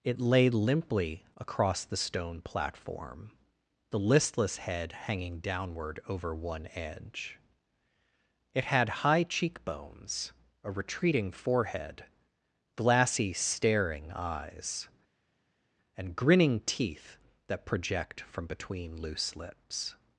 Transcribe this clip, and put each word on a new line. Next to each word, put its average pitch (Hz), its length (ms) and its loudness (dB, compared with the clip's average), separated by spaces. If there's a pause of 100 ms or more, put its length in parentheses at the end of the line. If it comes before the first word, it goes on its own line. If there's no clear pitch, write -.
It 120 160 -2
lay 127 300 8
limply 107 760 2 (120)
across - 480 0
the 98 120 -6
stone 85 440 -4
platform, 78 920 -6 (580)
the 110 80 0
listless 110 580 4
head 85 360 -4
hanging 90 460 -4
downward 82 680 -4
over 87 260 -4
one 80 400 -6
edge. - 640 -10 (1160)
It 127 100 0
had 123 240 4
high 156 360 2
cheekbones, - 1040 -6 (320)
a 104 80 -8
retreating 101 640 0
forehead, 104 720 -2 (720)
glassy, 120 580 4
staring 85 800 0
eyes, 80 760 -8 (1080)
and 92 180 -8
grinning 147 460 6
teeth - 560 -4 (300)
that - 180 -4
project 90 540 -2
from - 260 -8
between 85 500 -8
loose 78 400 -6
lips. - 600 -10 (220)